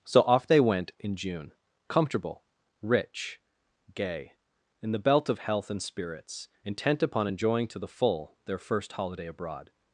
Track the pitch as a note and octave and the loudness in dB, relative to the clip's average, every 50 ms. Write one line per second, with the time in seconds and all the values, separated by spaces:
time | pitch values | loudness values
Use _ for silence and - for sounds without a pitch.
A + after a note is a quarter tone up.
0 | _ - - B2+ - - B2 C3 - - D#3+ D3+ B2+ A2+ G2 F#2 F2 - _ _ | _ 8 6 6 8 8 4 2 4 6 6 6 6 6 4 2 -2 -6 _ _
1 | - G#2 G2 F#2 - F#2+ F2+ E2 D2 - _ _ _ _ _ _ _ _ - D#3+ | -6 -6 -6 -4 -6 -6 -6 -6 -10 -12 _ _ _ _ _ _ _ _ 2 2
2 | D#3+ C#3 - G#2+ - E2 D2 - _ _ _ _ _ _ _ _ - G#2+ A#2+ G#2+ | 2 2 -2 -4 -4 -4 -10 -10 _ _ _ _ _ _ _ _ 0 2 2 2
3 | - _ - - - - - _ _ _ _ _ _ _ _ _ _ - - - | 0 _ -10 -12 -10 -10 -12 _ _ _ _ _ _ _ _ _ _ -16 -6 -6
4 | G2+ F2+ E2+ D2+ C2+ - _ _ _ _ _ _ _ _ _ _ - A2 G#2+ G#2+ | -4 -4 -4 -8 -10 -12 _ _ _ _ _ _ _ _ _ _ -6 -4 -4 0
5 | G2+ C#3 C#3 D3 D3 - A#2+ - - - G#2+ G#2 - - G#2 F#2+ - - _ - | 2 4 4 4 2 0 -4 -2 -2 -4 -4 -4 -2 -6 -8 -8 -8 -8 _ -8
6 | F2+ E2+ D#2+ D2+ _ - - - - _ _ _ _ G#2 G#2 - - C#3+ D3 D3 | -8 -8 -8 -12 _ -16 -16 -16 -16 _ _ _ _ -10 -10 -2 0 0 2 2
7 | E3 D3 - A2+ G#2+ G2+ F#2+ F2+ A2 A2 A2+ A#2 A#2+ G#2+ - F#2+ F#2 F#2+ - - | 0 0 0 0 0 0 -2 0 0 2 2 0 -2 -4 -6 -10 -10 -10 -2 0
8 | B2+ A#2 F#2 D#2 D2+ - _ _ _ - F#2+ F#2 - - A2+ G#2 - - - - | 0 0 0 -2 -6 -14 _ _ _ -8 -8 -8 -4 -4 -4 -4 -4 -6 -8 -6
9 | G2 F2+ F2+ E2+ E2+ E2 D#2+ - F2 E2 D2+ C2+ C#2+ _ _ _ _ _ | -6 -6 -6 -8 -10 -12 -10 -10 -10 -10 -8 -10 -14 _ _ _ _ _